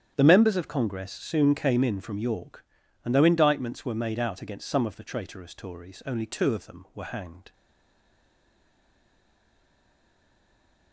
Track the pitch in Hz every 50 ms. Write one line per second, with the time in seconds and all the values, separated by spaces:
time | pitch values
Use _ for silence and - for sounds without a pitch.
0 | _ _ _ - 135 151 175 208 226 220 196 185 165 - - 147 120 101 98 92
1 | 95 104 - - - - - 156 147 143 143 143 - 139 123 123 135 127 104 95
2 | - - 107 101 110 123 110 90 - - - - _ _ _ _ _ _ _ _
3 | _ 120 123 139 151 170 175 156 156 147 151 - 127 117 117 - - 127 113 113
4 | 117 113 110 113 120 113 92 - 113 98 101 - - - - 139 117 107 - -
5 | - - - 120 95 - - 95 87 85 - - - 92 87 87 87 92 95 -
6 | - 139 127 113 113 - - - 180 147 113 98 - - - 90 87 _ _ 104
7 | 92 - - 110 92 85 82 87 - - _ _ _ _ _ _ _ _ _ _
8 | _ _ _ _ _ _ _ _ _ _ _ _ _ _ _ _ _ _ _ _
9 | _ _ _ _ _ _ _ _ _ _ _ _ _ _ _ _ _ _ _ _
10 | _ _ _ _ _ _ _ _ _ _ _ _ _ _ _ _ _ _